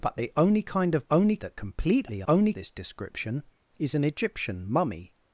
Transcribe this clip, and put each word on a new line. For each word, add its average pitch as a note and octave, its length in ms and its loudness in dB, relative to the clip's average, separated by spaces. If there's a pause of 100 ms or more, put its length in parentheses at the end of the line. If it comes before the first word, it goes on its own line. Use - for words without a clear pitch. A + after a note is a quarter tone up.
But - 160 -4
the A#2+ 180 -4
only G3+ 280 4
kind F3+ 320 0
of C#3 160 -2
only G#3 320 4
that - 160 -10
completely A2+ 680 -2
only G#3 280 4
this - 180 -10
description G#2+ 720 -8 (340)
is D3 160 -2
an C#3+ 120 2
Egyptian G2 680 -4
mummy. A2+ 440 -2 (180)